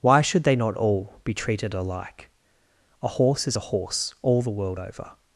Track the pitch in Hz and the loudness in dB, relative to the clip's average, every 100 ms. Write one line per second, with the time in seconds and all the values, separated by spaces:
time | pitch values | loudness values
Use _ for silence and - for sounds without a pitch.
0 | 123 143 147 185 147 127 110 92 107 101 | 6 4 4 2 2 2 0 0 2 2
1 | - - - 104 - 107 110 92 92 92 | -2 -8 -6 -4 -4 -4 -4 -4 -6 -6
2 | 90 - - _ _ _ _ _ _ _ | -10 -18 -20 _ _ _ _ _ _ _
3 | - - 131 135 - 110 - 101 95 - | -6 2 2 2 -2 -4 -2 -4 -4 -6
4 | - - 131 123 123 101 95 92 95 - | -6 -4 2 2 0 -4 -4 -6 -10 -14
5 | - - _ | -16 -18 _